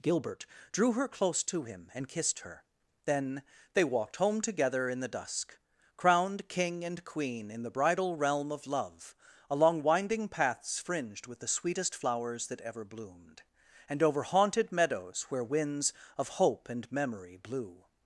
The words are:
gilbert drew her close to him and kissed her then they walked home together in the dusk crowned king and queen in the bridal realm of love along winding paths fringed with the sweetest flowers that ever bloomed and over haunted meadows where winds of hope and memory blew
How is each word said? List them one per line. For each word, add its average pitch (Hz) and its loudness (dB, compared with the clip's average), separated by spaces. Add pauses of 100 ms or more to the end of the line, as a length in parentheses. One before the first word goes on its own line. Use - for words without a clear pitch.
gilbert 123 -2 (240)
drew 233 2
her 254 0
close - 0
to 175 -2
him 92 -12
and 135 -6
kissed - -2
her - -14 (420)
then 139 -2 (300)
they 196 6
walked 120 0
home 214 2
together 131 0
in 127 -2
the 127 -4
dusk - -8 (360)
crowned 185 4
king 175 -2
and 175 -6
queen 120 -4
in 117 -8
the 117 -6
bridal 175 2
realm 147 0
of 143 -8
love 127 -4 (320)
along 156 4
winding 196 2
paths - 0
fringed 131 -6
with 123 -12
the 123 -6
sweetest 175 -2
flowers 120 -2
that 123 -8
ever 113 -8
bloomed 92 -14 (440)
and 143 0
over 147 4
haunted 196 2
meadows 127 0
where 127 0
winds 147 0 (240)
of 139 -2
hope 160 2
and 120 -6
memory 107 -4
blew 95 -8 (200)